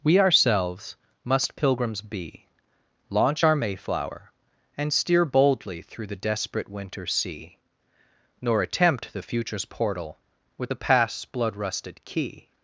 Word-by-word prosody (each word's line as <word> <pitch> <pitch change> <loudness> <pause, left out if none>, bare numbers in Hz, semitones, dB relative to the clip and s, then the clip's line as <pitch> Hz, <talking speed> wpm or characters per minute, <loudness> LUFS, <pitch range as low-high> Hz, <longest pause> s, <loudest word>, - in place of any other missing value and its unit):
we 160 +5 +6
ourselves 110 - +4 0.3
must 130 +1 +1
Pilgrims 125 -7 0
be, 100 -7 -10 0.6
Launch 150 +5 +3
our 155 -1 +7
Mayflower, 100 -8 -4 0.5
and 145 0 -1
steer 175 0 +4
boldly 135 - +2
through 110 +1 -10
the 100 - -6
desperate 110 +1 -3
winter 100 -2 -9
sea, - - -2 0.8
Nor 115 -4 +2
attempt 170 -12 +2
the 100 - -6
Future's 110 -1 -4
portal 90 -9 -4 0.4
with - - -6
the - - -2
Past's - - +2
blood 115 -4 -2
rusted 100 -2 -6
key. - - -5
115 Hz, 130 wpm, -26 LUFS, 100-140 Hz, 0.8 s, our